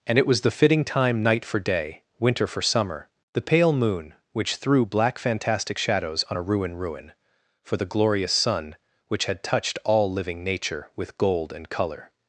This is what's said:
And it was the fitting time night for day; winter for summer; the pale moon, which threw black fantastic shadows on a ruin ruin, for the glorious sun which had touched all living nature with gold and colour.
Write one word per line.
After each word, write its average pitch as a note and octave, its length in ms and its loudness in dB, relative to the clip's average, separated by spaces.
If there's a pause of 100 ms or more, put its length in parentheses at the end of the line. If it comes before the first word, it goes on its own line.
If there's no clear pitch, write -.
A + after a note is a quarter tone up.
And A#2 100 4
it C#3 100 6
was B2 140 4
the A#2 100 4
fitting D3+ 320 4
time B2 380 0
night A2+ 240 4
for - 140 -2
day; E2+ 420 -2 (180)
winter A#2 280 2
for - 140 -6
summer; F2+ 480 -2 (240)
the B2 80 0
pale E3 320 4
moon, G2 420 -2 (160)
which G#2+ 240 -4
threw C3+ 300 2
black G#2+ 340 0
fantastic A2 580 -2
shadows F2 520 -2
on F#2+ 80 -4
a F2+ 60 -2
ruin F2+ 340 -2
ruin, D#2 380 -8 (500)
for - 140 -4
the G2 80 -2
glorious G#2 480 0
sun D#2+ 420 -2 (320)
which - 180 -4
had F#2 180 -4
touched - 420 -2
all G#2+ 260 4
living F2 320 -4
nature F2+ 540 -4
with F#2 200 -8
gold E2+ 360 0
and D#2+ 160 -12
colour. D#2+ 420 -6 (180)